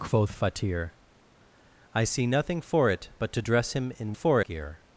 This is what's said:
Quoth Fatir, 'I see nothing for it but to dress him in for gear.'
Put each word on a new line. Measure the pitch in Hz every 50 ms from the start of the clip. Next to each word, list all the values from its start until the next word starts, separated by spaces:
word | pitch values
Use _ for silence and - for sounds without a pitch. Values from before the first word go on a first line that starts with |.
Quoth | - - - 110 104 -
Fatir, | - - 107 95 - - 110 98 90 85 82 80 - _ _ _ _ _ _ _ _ _ _ _ _ _ _ _ _ _ - _ _
'I | 113 113
see | - - - 123
nothing | 120 127 143 147 - 175 165
for | - - - 160 135 110
it | 92 - - - - -
but | 113 104 -
to | 123
dress | 107 117 117 117 117 - -
him | 135 127 127 123
in | - 117 107
for | 107 - - 170 143 117
gear.' | 95 - 87 80 73 73 78 - _ _ _